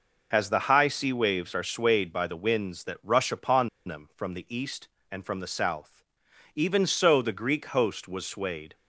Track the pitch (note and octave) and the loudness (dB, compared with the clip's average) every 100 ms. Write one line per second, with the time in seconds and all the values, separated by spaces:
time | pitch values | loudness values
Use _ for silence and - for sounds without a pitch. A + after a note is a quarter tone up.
0 | _ _ _ A2 G2+ G#2+ - C#3 D3 - | _ _ _ 0 2 -2 4 4 4 0
1 | C#3 B2 A2 F#2 E2+ F#2 F2 - A#2 A2 | -4 0 0 0 -2 -6 -6 0 4 4
2 | F2+ F2 F2 E2+ G#2 A2+ G2 F2 - F2 | 2 -4 -4 -2 -2 0 -2 -8 -12 -12
3 | - A#2+ - - - C3 A#2 _ F2+ D2+ | 0 2 2 -6 2 2 2 _ -12 -12
4 | D2+ _ F#2+ F2+ - A#2+ C#3 - - _ | -14 _ -8 -8 -8 -8 -8 -10 -16 _
5 | _ G2 F#2+ G2 F#2 - F#2+ D#2 - _ | _ -12 -8 -8 -6 -2 -2 -2 -10 _
6 | _ _ _ _ - - F3 G3 F#3 - | _ _ _ _ -12 -2 0 2 2 4
7 | F3 C#3+ A2+ G2 A#2 D3 - C3+ A2 - | 6 6 2 -4 -2 -2 0 2 2 -2
8 | - F#2 - - F#2+ D#2+ D#2 - | -8 -8 -8 -6 -4 -6 -12 -20